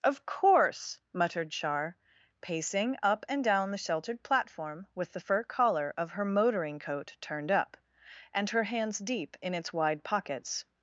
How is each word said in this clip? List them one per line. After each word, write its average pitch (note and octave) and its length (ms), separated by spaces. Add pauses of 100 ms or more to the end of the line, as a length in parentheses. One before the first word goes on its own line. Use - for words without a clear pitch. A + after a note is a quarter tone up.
"Of C#4 220
course!" - 720 (140)
muttered E3+ 380
Char, D3+ 440 (460)
pacing G3 600
up G#3 260
and C#4 140
down G3 260
the G3 80
sheltered F#3 460
platform E3 720
with F3+ 180
the F3+ 60
fur G3+ 260
collar F3 540
of E3 140
her F#3+ 120
motoring G3 560
coat C#3+ 400
turned D3+ 320
up, - 260 (560)
and G3+ 180
her A3+ 120
hands A3 360
deep G3+ 420
in F3+ 120
its E3+ 200
wide D#3 320
pockets. - 580 (200)